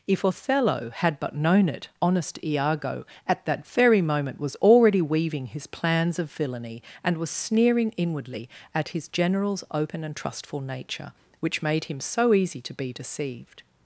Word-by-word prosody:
If 195 0 +1
Othello 220 - +1
had 165 -5 0
but - - -5
known 170 +5 +4
it, - - -9
"honest 175 -1 0
Iago" 150 0 -1 0.2
at - - 0
that - - -2
very 240 -4 +6
moment 150 -5 -1
was 145 -2 -5
already 215 -2 +8
weaving 155 -3 -1
his 150 +2 -10
plans 165 +1 0
of 165 -5 -4
villainy, 120 -5 -6 0.2
and 175 -1 +1
was 165 -1 -4
sneering 230 +4 +2
inwardly 140 -9 -4 0.2
at 155 -1 -1
his 165 -4 -6
General's 195 +2 0
open 155 +1 -3
and 155 -1 -8
trustful 145 - -7
nature, 130 -1 -8 0.3
which 160 0 -2
made 155 0 0
him 155 -4 -8
so 235 - +2
easy 180 -9 +1
to - - -9
be 130 -2 -6
deceived. 130 +1 -9
160 Hz, 165 wpm, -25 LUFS, 145-190 Hz, 0.3 s, already